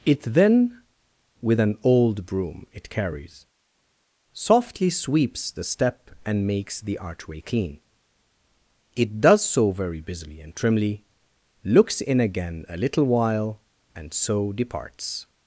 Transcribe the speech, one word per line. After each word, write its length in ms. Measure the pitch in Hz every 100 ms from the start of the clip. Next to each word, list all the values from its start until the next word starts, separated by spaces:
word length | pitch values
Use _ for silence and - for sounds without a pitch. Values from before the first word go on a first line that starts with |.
It 300 | - 143 120
then, 460 | 127 208 240 240 - _ _ _ _ _ _
with 180 | 113 113
an 180 | 107 104
old 420 | 127 127 117 104 90
broom 400 | 95 87 73 -
it 160 | 98 -
carries, 580 | - 95 76 80 - _ _ _ _ _ _ _ _ _
softly 560 | - - 233 240 - 185
sweeps 600 | 175 - 156 131 - -
the 140 | -
step 460 | 92 - 127 - - - -
and 200 | 104 98
makes 360 | 101 101 -
the 160 | 104 98
archway 420 | 90 82 - 78
clean. 400 | - 120 85 71 _ _ _ _ _ _ _ _ _ _ _
It 280 | - 113 107
does 220 | 147 208
so 280 | - - 104
very 300 | 95 90 82
busily 400 | 78 87 78 78
and 120 | 78
trimly, 500 | - 117 110 104 104 _ _ _ _ _ _
looks 380 | 90 139 226 -
in 180 | - 131
again 460 | 113 92 87 82 78
a 80 | 87
little 300 | 123 - 135
while, 540 | 120 113 110 107 104 _ _ _ -
and 160 | 76
so 400 | - - 104 101
departs. 760 | 101 120 76 - - - - - _